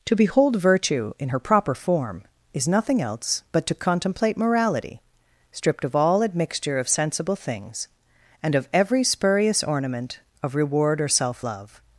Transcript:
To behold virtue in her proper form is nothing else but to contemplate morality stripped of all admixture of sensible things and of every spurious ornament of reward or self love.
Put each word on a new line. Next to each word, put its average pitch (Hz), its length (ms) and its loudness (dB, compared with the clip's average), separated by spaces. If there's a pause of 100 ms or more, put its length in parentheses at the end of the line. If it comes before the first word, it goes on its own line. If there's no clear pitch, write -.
To 233 100 2
behold 226 420 4
virtue 165 600 2
in 135 100 -4
her 127 120 -2
proper 202 360 2
form 120 480 -2 (300)
is 131 140 -4
nothing 220 340 2
else 113 500 -6
but 165 160 0
to 160 80 -2
contemplate 185 600 -2
morality 226 640 -2 (500)
stripped - 320 -2
of 143 140 -2
all 175 260 4
admixture 165 560 -2
of 127 80 -2
sensible 160 480 -2
things 110 540 -10 (520)
and 156 140 0
of 135 180 0
every 202 300 2
spurious 202 640 0
ornament 131 540 -4 (240)
of 135 120 -6
reward 151 460 2
or 147 80 -2
self 123 360 -2
love. 104 380 -10 (180)